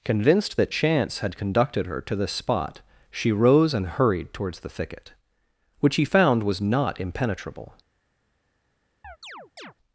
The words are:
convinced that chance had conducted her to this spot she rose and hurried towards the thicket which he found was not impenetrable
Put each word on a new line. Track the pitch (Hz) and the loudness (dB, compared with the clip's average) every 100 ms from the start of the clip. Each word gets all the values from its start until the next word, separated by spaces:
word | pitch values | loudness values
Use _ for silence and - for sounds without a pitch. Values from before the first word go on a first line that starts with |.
convinced | - 110 113 190 - - | -2 2 4 2 2 -2
that | 101 | -2
chance | - 156 160 110 - | 0 2 2 0 -4
had | 101 - | -6 -4
conducted | 101 95 123 107 90 | -2 0 0 -2 -4
her | 71 | -6
to | - | -6
this | 101 101 | -4 -4
spot | - - 107 73 - _ _ _ | -4 -2 -2 -2 -10 _ _ _
she | - 120 | -4 0
rose | 104 120 147 160 | 4 6 6 4
and | 131 90 | 0 -4
hurried | - 127 87 73 | 0 2 0 -6
towards | - 95 - | -8 -8 -8
the | - | -14
thicket | - 85 - - _ _ _ _ _ _ _ | -8 -10 -10 -18 _ _ _ _ _ _ _
which | 143 | 0
he | - | 2
found | 143 190 170 117 | 2 4 4 4
was | 101 95 | 0 0
not | 101 127 123 - | 0 0 0 -4
impenetrable | 92 - 120 90 78 71 57 - _ _ _ _ _ _ _ _ _ _ _ _ 831 659 - 1077 466 - 339 _ _ | -8 -4 -4 -4 -8 -14 -18 -20 _ _ _ _ _ _ _ _ _ _ _ _ -20 -20 -20 -20 -20 -20 -20 _ _